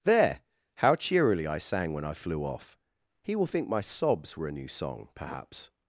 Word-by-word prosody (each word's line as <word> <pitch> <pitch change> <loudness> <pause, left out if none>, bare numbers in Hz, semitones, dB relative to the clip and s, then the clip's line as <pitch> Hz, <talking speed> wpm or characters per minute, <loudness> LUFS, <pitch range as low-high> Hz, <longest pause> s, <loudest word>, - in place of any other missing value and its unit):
There! 215 +3 +5 0.3
how - - +6
cheerily 105 - +3
I 75 0 -3
sang 90 -1 -1
when 75 0 -5
I 75 - -5
flew 80 -2 -5
off! 70 -1 -8 0.5
He 205 - -3
will 190 -5 +1
think 170 0 -3
my 110 - 0
sobs 100 - +1
were 80 -1 -6
a - - -8
new 70 -2 -10
song, - - -3
perhaps. - - -7
80 Hz, 195 wpm, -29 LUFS, -, 0.5 s, how